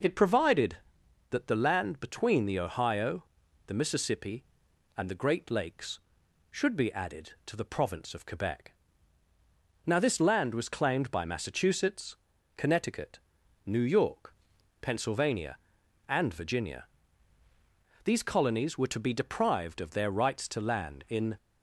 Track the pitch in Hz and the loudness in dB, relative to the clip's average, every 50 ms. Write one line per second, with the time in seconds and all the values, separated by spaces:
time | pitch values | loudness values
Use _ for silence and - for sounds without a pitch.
0 | - 180 - - 208 185 208 262 320 302 254 156 117 95 - - _ - _ _ | 0 0 4 4 4 6 6 6 6 6 6 4 4 2 -2 -8 _ -20 _ _
1 | _ _ _ _ _ _ - 123 - - 117 107 123 147 175 185 202 202 165 139 | _ _ _ _ _ _ -4 -4 0 0 0 2 4 4 4 2 0 -2 -4 -6
2 | - - - - 226 247 214 139 104 101 95 92 87 87 - 123 123 117 110 101 | -8 -12 -4 0 2 4 4 4 4 2 0 0 -2 -2 -2 0 0 0 2 0
3 | 107 131 170 180 - _ _ _ _ _ _ _ _ - 98 110 156 - - 139 | 0 -2 -2 -6 -8 _ _ _ _ _ _ _ _ -6 -2 -2 -2 0 -2 -2
4 | - - 110 - - 101 107 127 _ _ _ _ _ _ _ _ _ _ _ - | 0 -2 -4 -4 -4 -8 -10 -10 _ _ _ _ _ _ _ _ _ _ _ -6
5 | 95 92 98 87 - 139 160 180 - - 117 107 85 85 _ - - - - - | -6 -6 -6 -2 0 0 0 0 -2 -2 -2 -2 -2 -4 _ -14 -12 -12 -12 -14
6 | _ _ _ _ _ _ _ _ _ _ - - - 277 233 156 120 104 - 98 | _ _ _ _ _ _ _ _ _ _ -6 -2 -2 0 2 2 0 0 0 -4
7 | 92 85 76 78 80 - - _ _ - - 107 101 _ - - 143 117 90 80 | -6 -6 -8 -12 -14 -16 -20 _ _ -12 -8 -8 -8 _ 0 -2 0 0 -2 -8
8 | - - - - - - - - 101 87 76 - - - _ _ _ _ _ _ | -10 -12 -12 -12 -10 -10 -6 -4 -4 -4 -4 -6 -14 -20 _ _ _ _ _ _
9 | _ _ _ _ _ _ _ _ _ _ _ _ _ _ _ _ _ 165 170 180 | _ _ _ _ _ _ _ _ _ _ _ _ _ _ _ _ _ 2 2 4
10 | - - - - 160 185 220 214 151 120 110 117 117 - - - 156 135 127 135 | 4 2 2 4 4 4 4 2 0 -2 -2 -4 -6 -6 -2 0 2 2 2 2
11 | 139 123 - 90 85 82 82 80 - 101 - - - 190 190 - - 190 - - | 0 0 -2 -4 -2 -2 -4 -6 -6 -6 -2 2 2 2 2 2 0 -2 -2 -4
12 | - - - _ _ _ _ _ _ _ _ - - 139 165 170 - - - - | -14 -14 -14 _ _ _ _ _ _ _ _ -4 0 2 2 0 0 -4 -8 -8
13 | 78 - - - _ _ _ _ _ _ _ _ _ 98 104 117 120 127 170 214 | -12 -12 -14 -20 _ _ _ _ _ _ _ _ _ -2 0 0 2 4 4 4
14 | 156 87 - _ _ - _ _ _ _ _ _ _ _ _ _ - - 120 110 | 4 4 0 _ _ -20 _ _ _ _ _ _ _ _ _ _ -4 -4 -4 -2
15 | - 113 107 110 147 151 123 95 78 69 64 _ _ _ _ _ _ _ _ _ | -2 -2 0 2 2 2 0 -2 -4 -8 -10 _ _ _ _ _ _ _ _ _
16 | _ - 135 160 180 127 - - 107 - 123 123 110 80 65 62 - _ _ _ | _ -2 0 0 0 0 -2 -6 -6 -2 -2 -2 -2 -4 -8 -10 -14 _ _ _
17 | _ _ _ _ _ _ _ _ _ _ _ _ _ _ _ _ _ _ _ _ | _ _ _ _ _ _ _ _ _ _ _ _ _ _ _ _ _ _ _ _
18 | - - 233 226 - - - 196 147 123 113 113 131 165 - - 131 123 - 120 | 0 0 0 2 0 0 2 2 4 4 2 2 0 -2 0 -2 -2 -2 -2 -2
19 | 107 131 117 - - - - - 226 226 151 95 85 85 - - 87 80 - 104 | -2 -2 0 -2 -4 -4 -2 0 2 2 2 0 -2 -6 -6 -8 -10 -4 -2 -2
20 | 104 104 95 101 120 135 135 - - - - 113 104 110 117 104 87 76 71 67 | 0 0 2 2 0 0 0 -2 -10 -6 -6 -4 -2 0 -2 -2 -2 -6 -10 -14
21 | - - 113 110 110 110 107 - _ _ _ _ | -8 -4 -2 0 0 0 -2 -6 _ _ _ _